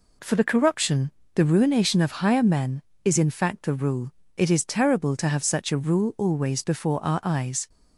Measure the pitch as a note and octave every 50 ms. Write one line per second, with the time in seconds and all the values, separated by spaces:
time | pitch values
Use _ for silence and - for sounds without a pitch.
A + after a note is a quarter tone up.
0 | _ _ _ _ - - A3+ F#3 A3 - - A#3 C4+ D#4+ - - - - D3+ C3+
1 | C3 C#3+ _ - - - _ - E3 D3+ D#3+ F#3+ B3 C#4+ C#4+ A#3+ F#3+ - - F3+
2 | E3 C#3+ - - F3+ G3+ A#3+ C4 B3 G3+ E3 C#3+ C3 B2+ C3 C#3+ _ _ - _
3 | _ G3 E3 E3 D#3+ D3+ - - F#3 F3 G3 - - D#3+ C#3+ C3 C#3 C#3+ C3 B2+
4 | B2 C#3 _ - - - _ - F#3 E3 F3 D#3+ - - - G#3 B3+ C#4+ C4+ F#3
5 | D3+ C#3+ C#3 - - D3+ D3 D3 - - - D3+ - - D3+ C#3 C#3+ D#3 E3+ F#3
6 | G#3 A3+ - - G3+ F#3+ D#3+ C#3+ C#3+ C3+ C3+ C3 - - D#3+ - - E3 D3 -
7 | - D#3 D#3 E3+ - F#3+ D#3+ C3+ B2+ B2+ B2+ - - _ _ _ _ _ _